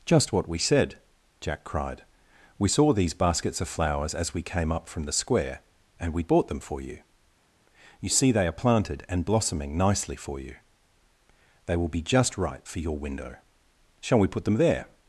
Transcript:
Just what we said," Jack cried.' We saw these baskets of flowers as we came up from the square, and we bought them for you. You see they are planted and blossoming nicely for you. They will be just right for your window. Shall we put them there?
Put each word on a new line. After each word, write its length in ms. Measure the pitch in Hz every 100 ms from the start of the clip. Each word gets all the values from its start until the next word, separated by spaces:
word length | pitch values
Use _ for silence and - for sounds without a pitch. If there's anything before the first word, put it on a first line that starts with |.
Just 280 | - 160 -
what 160 | 98 80
we 80 | 85
said," 400 | - 143 - - _ _ _ _
Jack 220 | - 73
cried.' 420 | - 78 69 64 _ _ _ _ _ _
We 100 | 101
saw 260 | - 151
these 200 | 104 87
baskets 460 | - 87 82 - -
of 80 | 90
flowers 480 | - 78 71 76
as 180 | 82 85
we 100 | 87
came 280 | - 87 80
up 160 | 82 -
from 180 | 87
the 80 | 73
square, 480 | - - 117 67 64 _ _ _ _
and 140 | 85
we 100 | 80
bought 240 | 82 165 -
them 140 | -
for 200 | - 71
you. 220 | 65 - _ _ _ _ _ _ _ _ - _
You 80 | 95
see 240 | - 131
they 140 | 110 87
are 140 | -
planted 440 | 123 117 95 - -
and 180 | 90
blossoming 520 | 85 110 - 78 71 80
nicely 400 | 95 101 - 67
for 220 | - 69
you. 160 | 65 - _ _ _ _ _ _ _ _ _ _
They 120 | - 87
will 100 | 87
be 140 | 85
just 360 | 78 127 123 -
right 300 | 85 65 -
for 120 | 90
your 180 | 80 76
window. 400 | 71 67 64 62 _ _ _ _ _ _
Shall 180 | - 120
we 80 | 95
put 180 | -
them 120 | - 107
there? 300 | 160 69 - _